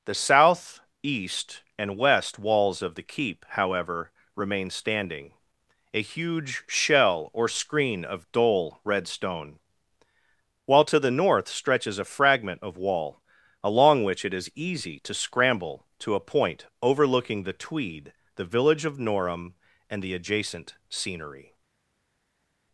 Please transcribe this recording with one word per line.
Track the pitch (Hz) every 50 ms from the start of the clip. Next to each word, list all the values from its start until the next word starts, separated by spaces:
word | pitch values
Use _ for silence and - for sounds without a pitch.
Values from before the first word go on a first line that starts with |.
| _
The | - 101
south, | - - - 139 139 151 170 175 175 - - - - _ _ _ _ -
east, | 143 139 110 92 92 - - - - - - _ _ _
and | - 107 101 98
west | 101 127 139 127 101 - - - -
walls | 101 107 110 104 101 98 90 -
of | 98 90 80
the | 95 -
keep, | - - - 147 107 82 _ - -
however, | - 107 98 92 92 90 85 85 87 85 82 - _ _ _ _ _
remain | 101 104 98 104 98 95 90
standing, | - - - 110 110 107 101 87 82 73 69 69 _ _ _ _ _ _ _ _ _ _ _ _ -
a | 110
huge | 104 - - 156 165 170 165 160 147 131 120 - -
shell | - - - - - 151 139 123 101 87 80 76 - -
or | 110 117
screen | 110 - - - _ 147 151 143 127 107 90 82
of | - 98 92 - _
dull | - 117 117 117 104 92 85 76 - _ _
red | 104 101 98 92
stone, | - - - 107 95 90 82 76 73 73 _ _ _ _ _ _ _ _ _ _ _ _ _ _ _ _ _ _ _ _ _ _
while | - 135 143 156
to | - - 151
the | 135 127
north | 123 139 185 196 139 101 -
stretches | - - - - 135 131 120 - 113 98 98
a | 95
fragment | - - - 139 139 139 127 110 98 85 - -
of | 98 80
wall, | 87 92 98 92 85 78 71 - _ _ _ _ _ _ _ _ _ -
along | 104 107 120 139 151 151 131 107
which | 95 90 - -
it | 98 92
is | 92 87 - _
easy | - 156 180 180 139 - 87 76 67
to | _ - 98
scramble | - - - - 123 123 131 120 98 87 80 69 - _ _ _ _
to | - 113 104
a | 98 -
point | - - 147 117 90 76 - - _ _ _
overlooking | - 123 139 139 151 135 127 127 120 - 113 104 92
the | 95 92
Tweed, | _ - - 160 156 123 90 80 76 71 - _ _ _ _ _
the | - 95
village | 85 - 117 131 151 160 151 151
of | 160 143 139
Norham, | 120 110 104 98 90 90 87 87 87 87 90 _ _ _ _ _ _ _
and | 107 101
the | 95 92 92
adjacent | 90 85 95 104 107 101 - - 85 78 - - _ _
scenery. | _ - - - 104 90 82 78 73 69 67 - _ _ _ _ _ _ _ _ _ _ _ _ _ _ _ _ _ _ _ _ _ _ _ _ _